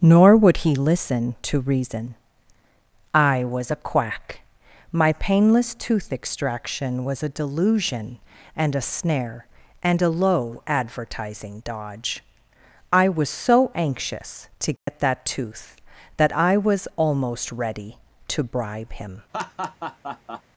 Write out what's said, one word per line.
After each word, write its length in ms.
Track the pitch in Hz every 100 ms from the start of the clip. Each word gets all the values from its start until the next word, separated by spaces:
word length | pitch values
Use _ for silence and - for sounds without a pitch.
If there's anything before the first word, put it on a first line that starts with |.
Nor 320 | 165 170 190
would 220 | 220 208 -
he 160 | 165
listen 640 | 139 139 170 - 123 120 117
to 160 | - 143
reason. 560 | 127 131 127 113 120 120 _ _ _ _ _ _ _ _ _
I 300 | 156 143 131
was 260 | 123 127 127
a 60 |
quack. 640 | 151 - 151 113 - - - _ _ _ - -
My 220 | 165 160
painless 640 | 156 - 196 214 233 240
tooth 360 | - - 220 -
extraction 920 | - - - 135 120 - - 135 127
was 160 | 127 135
a 80 | 151
delusion 880 | - 147 147 202 220 175 117 107 120 - - - -
and 180 | 156
a 60 | 139
snare 640 | - - 170 143 120 117 - - - _
and 180 | 180 175
a 80 | 175
low 540 | 165 190 170 120 117
advertising 960 | - 143 117 - 117 - 107 107 104 104
dodge. 600 | 117 110 107 104 120 - _ _ _ _ _ _ _
I 180 | 180 190
was 200 | 160 147
so 440 | - - 240 262 -
anxious 720 | 160 127 - - - - - _
to 120 | -
get 300 | 139 - -
that 240 | 135 131 -
tooth 480 | - 110 - - - - - - -
that 180 | 151
I 220 | 135 175 202
was 320 | 208 196 - -
almost 560 | 160 139 127 120 -
ready 460 | 120 117 107 104 - _ _ -
to 160 | -
bribe 500 | 123 127 107 107 113
him. 300 | - 104 95 _ 214 - - 185 - 165 - 143 131 - 117 _